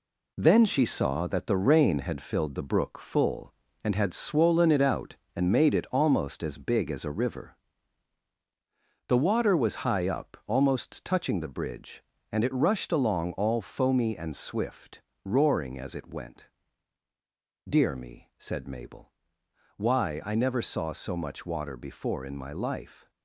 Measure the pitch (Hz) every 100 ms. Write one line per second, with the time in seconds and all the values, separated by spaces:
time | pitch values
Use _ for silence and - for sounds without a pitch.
0 | _ _ _ - 110 220 220 - 120 -
1 | 82 71 87 92 - 95 104 160 123 73
2 | 80 73 - 98 78 69 69 101 76 -
3 | - 151 98 58 53 _ _ _ 107 98
4 | 101 - - 151 170 170 170 143 139 76
5 | 55 - _ - 90 117 156 98 - 127
6 | 156 120 71 - 80 73 - 117 80 69
7 | 76 78 120 - - _ _ _ _ _
8 | _ _ _ _ _ _ _ _ _ _
9 | - 123 156 233 226 175 113 - 131 101
10 | 90 64 - - - 117 139 131 - -
11 | - 185 - 98 78 73 71 57 - -
12 | _ _ _ 107 123 131 160 214 - 151
13 | 120 92 85 85 107 117 - - 131 131
14 | 113 90 82 73 - 113 76 - - -
15 | _ _ 98 120 151 104 65 65 67 76
16 | - 78 60 - - _ _ _ _ _
17 | _ _ _ _ _ _ - 151 110 65
18 | 62 58 _ _ - 73 65 64 60 55
19 | - _ _ _ _ _ _ - 107 127
20 | 92 76 101 110 127 120 110 - 80 78
21 | - 87 76 - 87 82 73 65 69 -
22 | 127 78 67 69 67 78 123 113 - -
23 | _ _